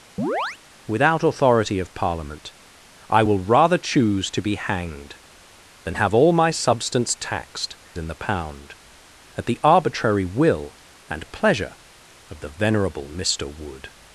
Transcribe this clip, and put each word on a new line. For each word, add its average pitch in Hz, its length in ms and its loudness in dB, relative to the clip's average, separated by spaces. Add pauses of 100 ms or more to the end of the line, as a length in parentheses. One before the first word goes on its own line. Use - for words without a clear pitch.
(880)
without 143 360 2
authority 117 560 4
of 90 160 -6
Parliament, 80 580 -6 (560)
I 110 140 6
will 104 180 4
rather 135 380 4
choose 104 540 0
to - 100 -4
be 101 140 -2
hanged 82 600 -6 (720)
than 87 100 -6
have 101 200 0
all 156 180 6
my 165 180 2
substance 120 680 -2
taxed - 580 -10 (200)
in 82 100 -8
the 80 80 -8
pound, 76 600 -6 (600)
at 101 80 -8
the 120 180 -2
arbitrary 147 640 2
will 92 500 0 (340)
and - 220 -10
pleasure 139 440 -2 (540)
of 80 100 -16
the 78 100 -12
venerable 90 600 0
Mister 82 380 -6
Wood.' 73 420 -14 (260)